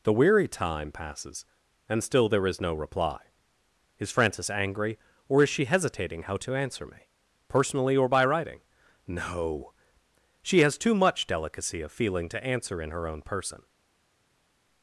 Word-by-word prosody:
"The 110 - +4
weary 190 - +6
time 75 -4 -5
passes, - - -11 0.4
and 110 +1 -1
still 125 -6 +4
there 100 -2 +2
is 95 - -3
no 85 -3 -1
reply. 75 -1 -4 0.7
Is - - -5
Frances - - +2
angry? 105 +2 -2 0.3
or 135 +1 +6
is 145 - +6
she 145 +1 0
hesitating 135 - -1
how 100 - -5
to 125 +6 -5
answer 135 -2 -4
me - - -22 0.4
personally 135 0 +2
or 130 -2 +4
by 130 0 +6
writing? 155 +3 0 0.5
No! 85 -4 -6 0.7
she 180 -3 +5
has 145 -1 +5
too 230 0 +3
much 190 -3 +3
delicacy 85 - -4
of 75 - -9
feeling 90 -7 -2
to - - -6
answer 125 -9 -3
in 80 -1 -8
her 85 -1 -6
own 80 -2 -10
person. - - -7
110 Hz, 160 wpm, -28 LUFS, 85-135 Hz, 0.7 s, weary